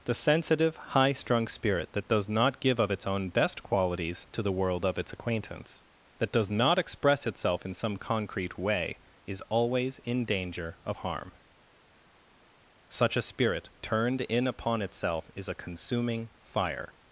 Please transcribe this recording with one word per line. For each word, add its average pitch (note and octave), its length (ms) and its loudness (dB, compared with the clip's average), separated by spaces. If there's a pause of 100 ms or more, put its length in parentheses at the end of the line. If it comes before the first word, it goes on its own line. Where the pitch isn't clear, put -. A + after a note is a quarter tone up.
The A#2 100 0
sensitive, D#3+ 600 2
high C3+ 360 4
strung A#2 340 2
spirit F#2 460 0
that G2+ 140 -2
does G#2 200 4
not A2+ 320 2
give B2+ 200 2
of G#2 100 4
its G2 160 -2
own G2 240 -2
best B2+ 320 0
qualities F2+ 680 0
to - 100 -4
the G2+ 100 2
world F#2 320 0
of F#2 140 2
its F2+ 160 -6
acquaintance, - 720 -6 (340)
that A2+ 140 0
does G#2+ 180 2
not B2+ 300 4
express - 480 2
itself F#2 380 0
in F#2+ 100 -4
some G#2 220 -2
concrete G#2 600 -4
way, F2+ 400 0 (300)
is G2 220 -6
always B2 500 0
in A#2+ 260 -2
danger F2+ 600 -4
of G#2 120 -4
harm. - 380 -6 (1600)
Such - 260 2
a A#2+ 60 0
spirit G2 480 -2 (100)
turned A#2+ 420 0
in A#2+ 240 0
upon A#2 360 -2
itself F2 520 -4
is G2 140 -8
a F#2 60 -4
consuming A2+ 760 -4 (140)
fire. - 520 -4 (180)